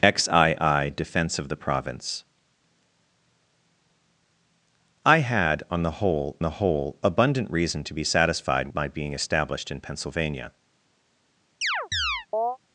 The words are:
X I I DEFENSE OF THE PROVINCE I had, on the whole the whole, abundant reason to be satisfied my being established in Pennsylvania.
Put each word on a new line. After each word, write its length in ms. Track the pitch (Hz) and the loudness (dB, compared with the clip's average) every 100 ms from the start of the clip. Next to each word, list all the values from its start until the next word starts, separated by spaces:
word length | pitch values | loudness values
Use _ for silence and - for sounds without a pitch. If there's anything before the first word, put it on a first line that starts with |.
X 240 | 98 98 - | 6 4 4
I 280 | 85 80 - | 6 6 4
I 320 | 80 73 71 | 2 2 0
DEFENSE 420 | 71 80 90 82 - | -4 -4 -2 -2 -4
OF 100 | 71 | -6
THE 80 | |
PROVINCE 680 | 76 - 67 67 62 - - _ _ _ _ _ _ _ _ _ _ _ _ _ _ _ _ _ _ _ _ _ _ _ _ _ _ _ _ | -6 -2 -2 -2 -10 -10 -12 _ _ _ _ _ _ _ _ _ _ _ _ _ _ _ _ _ _ _ _ _ _ _ _ _ _ _ _
I 140 | 139 160 | 4 4
had, 420 | 123 117 82 78 - | 4 2 2 2 0
on 140 | 87 | -2
the 140 | 82 80 | -2 0
whole 420 | 101 78 71 - | 0 0 -2 -4
the 140 | 82 - | -4 0
whole, 420 | 98 76 71 - | 0 0 -2 -2
abundant 480 | 95 85 127 131 98 | 0 2 2 2 -2
reason 320 | 82 85 78 | -2 -2 -2
to 100 | 71 | -6
be 100 | 76 | -6
satisfied 640 | 76 85 82 80 - 65 67 | 0 2 2 2 -2 -2 -2
my 140 | 73 73 | -6 -6
being 260 | 78 73 | -6 -6
established 560 | 69 - 80 71 71 - | -6 -2 0 0 -4 -8
in 120 | 69 | -12
Pennsylvania. 720 | - 80 73 85 80 69 60 _ _ _ _ _ _ _ _ _ _ _ - 932 508 1077 1077 1077 880 640 - - _ | -10 -10 -6 -4 -4 -4 -10 _ _ _ _ _ _ _ _ _ _ _ -6 -6 -6 -6 -4 -6 -4 -2 -2 -4 _